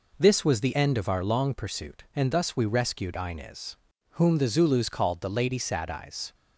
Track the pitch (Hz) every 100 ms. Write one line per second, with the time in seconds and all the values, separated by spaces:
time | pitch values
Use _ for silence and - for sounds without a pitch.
0 | _ - 185 208 160 113 131 131 143 120
1 | 95 92 95 117 139 127 101 - - -
2 | - 131 135 165 180 - 110 117 120 -
3 | 92 87 90 82 - - - - _ _
4 | _ - 170 160 131 113 170 127 113 -
5 | 95 87 95 107 123 127 - 90 80 76
6 | - - - _ _